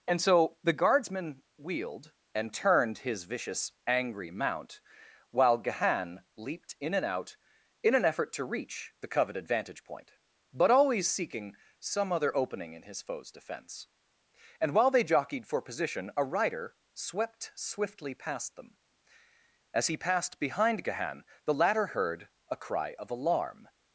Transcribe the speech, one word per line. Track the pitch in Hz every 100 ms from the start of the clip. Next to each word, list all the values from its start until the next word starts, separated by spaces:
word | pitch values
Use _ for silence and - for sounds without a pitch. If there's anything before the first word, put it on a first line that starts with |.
| -
And | 175
so | 196 175 160 _
the | 170
guardsman | 139 180 277 226 190 170 135 _ _
wheeled | 147 160 87 82 147 _ _
and | 107 110
turned | - 202 170 117 107
his | 131 104
vicious, | 90 117 - 92 - _ -
angry | 127 127 101 87
mount | 92 135 82 67 - _ - - - _
while | 120 127 120
Gahan | 117 104 196 120 87 87 _ -
leaped | 117 170 - -
in | 151
and | 190
out | 120 92 92 - _ _ _ _
in | 208
an | 254 180
effort | 151 156
to | - 131
reach | 214 - - - _
the | -
coveted | 147 104 95 85
vantage | 117 98 87
point, | - 80 - _ _ _ _
but | 127 185
always | 262 285 226 170
seeking | - 175 113 101 - _ _
some | - 202 196
other | 175 147 143
opening | 131 104 85
in | 82
his | 92 98
foe's | - 82 65
defense. | 73 - 67 53 - - _ _ _ _ _ - -
And | 151
while | 165 262
they | 254
jockeyed | 165 156 139 135 110
for | 139
position | - 120 160 - 95 143
a |
rider | 135 180 220 82 90 _ _
swept | - - 180 226 _ - -
swiftly | - - 202 - 143
past | 127 - 131 - -
them. | - _ _ _ _ - _ _ _ _ _
As | 117 -
he | 156
passed | 170 185 - -
behind | 139 165 226 214
Gahan | - 95 85 71 - - -
the |
latter | 143 180 214 202
heard | - 87 85 98 _ _
a | -
cry | - 90 76 -
of | 104
alarm. | 123 151 156 71 104 98 _ _